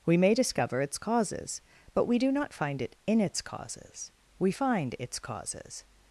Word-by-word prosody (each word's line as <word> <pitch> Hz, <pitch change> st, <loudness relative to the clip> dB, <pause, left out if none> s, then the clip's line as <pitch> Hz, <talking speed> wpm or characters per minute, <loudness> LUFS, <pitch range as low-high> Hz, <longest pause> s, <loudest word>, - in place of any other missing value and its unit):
We 165 Hz, +1 st, +6 dB
may 190 Hz, +4 st, +8 dB
discover 135 Hz, -, +2 dB
its 140 Hz, 0 st, -1 dB
causes, 225 Hz, -1 st, -1 dB, 0.3 s
but -, -, +4 dB
we 240 Hz, -, +4 dB
do 265 Hz, +2 st, +3 dB
not 285 Hz, +1 st, 0 dB
find 140 Hz, -3 st, -3 dB
it 120 Hz, -, -6 dB
in 215 Hz, +3 st, +5 dB
its 190 Hz, -, 0 dB
causes; -, -, -10 dB, 0.3 s
we 190 Hz, +1 st, +4 dB
find 200 Hz, -, +1 dB
its 125 Hz, 0 st, -5 dB
causes. -, -, -8 dB
190 Hz, 175 wpm, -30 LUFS, -, 0.3 s, may